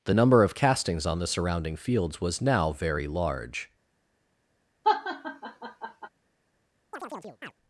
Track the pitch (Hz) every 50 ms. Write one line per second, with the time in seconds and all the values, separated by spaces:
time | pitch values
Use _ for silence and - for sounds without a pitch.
0 | _ - 98 110 117 131 127 117 104 90 - - - 131 131 - - - 87 80
1 | - 85 82 85 87 - - 98 87 87 85 85 78 80 80 - - - 123 110
2 | 87 80 - - 87 87 82 - 117 135 131 101 80 80 73 71 87 80 76 73
3 | 71 73 73 90 87 78 69 65 57 58 - - - _ _ _ _ _ _ _
4 | _ _ _ _ _ _ _ _ _ _ _ _ _ _ _ _ _ 427 403 -
5 | - 370 339 - - 311 - - - 240 - _ 233 - - _ - 226 - _
6 | - - _ _ _ _ _ _ _ _ _ _ _ _ _ _ _ _ - -
7 | 349 254 - 190 143 185 123 _ - 147 _ _ _